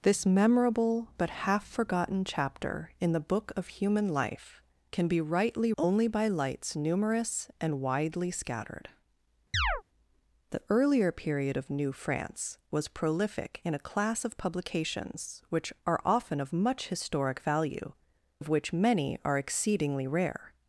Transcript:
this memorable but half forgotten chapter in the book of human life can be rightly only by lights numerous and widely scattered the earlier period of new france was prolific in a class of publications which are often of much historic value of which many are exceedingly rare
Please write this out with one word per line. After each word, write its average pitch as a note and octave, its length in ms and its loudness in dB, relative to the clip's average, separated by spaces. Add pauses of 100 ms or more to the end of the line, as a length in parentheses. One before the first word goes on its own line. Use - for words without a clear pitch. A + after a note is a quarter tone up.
this G3+ 220 4
memorable A3+ 920 4
but E3+ 100 0
half - 380 -2
forgotten F#3+ 580 0
chapter - 760 -4
in E3+ 120 2
the E3 80 2
book F#3 360 -2
of F#3+ 120 -4
human G#3 420 0
life B2+ 540 -4 (280)
can F3 160 2
be E3+ 140 2
rightly G#3+ 560 0
only G3+ 300 4
by A3 220 0
lights C#3 460 -2
numerous G3+ 760 0 (100)
and D3+ 200 0
widely D#3 500 0
scattered - 580 -8 (1600)
the - 180 -4
earlier A#3 460 4
period C#3 420 -2
of C3+ 140 -4
new C#3+ 240 -2
france - 640 -6 (120)
was D3+ 200 -2
prolific - 720 -2
in D#3+ 140 -2
a - 100 -10
class G#3+ 380 -2
of A3+ 140 -6
publications - 1120 -6
which - 220 -2 (140)
are E3+ 180 0
often F#3+ 360 0
of C#3 120 -4
much A3+ 360 0
historic C#3 500 -2
value D3+ 540 -2 (460)
of D3 100 -10
which D3+ 240 2
many E3+ 540 2
are C#3+ 120 2
exceedingly C#3+ 680 0
rare E3 460 -2 (140)